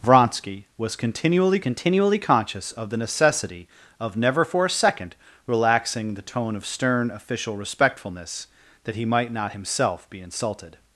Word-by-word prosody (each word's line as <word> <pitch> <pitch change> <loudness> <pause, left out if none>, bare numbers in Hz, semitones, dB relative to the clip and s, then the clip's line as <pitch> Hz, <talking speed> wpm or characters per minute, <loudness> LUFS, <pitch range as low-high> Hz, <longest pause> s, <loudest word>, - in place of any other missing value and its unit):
Vronsky 115 -5 +5 0.2
was 110 -1 -3
continually 175 - +2
continually 190 - +2
conscious 105 - +1
of 110 -2 -9
the 115 - -4
necessity 110 - +1 0.3
of 110 -2 -6
never 130 +8 +3
for 180 +3 +1
a - - +1
second 185 - +1 0.3
relaxing 115 -2 +1
the 100 - -13
tone 110 +2 -5
of 100 0 -10
stern 125 -2 0
official 110 +1 -6
respectfulness, 100 -3 -2 0.4
that 115 - -7
he 115 +1 -4
might 120 +1 +1
not 105 -3 -5
himself 100 -2 -2
be 100 - -14
insulted. 90 -2 -7
115 Hz, 150 wpm, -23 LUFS, 105-130 Hz, 0.4 s, Vronsky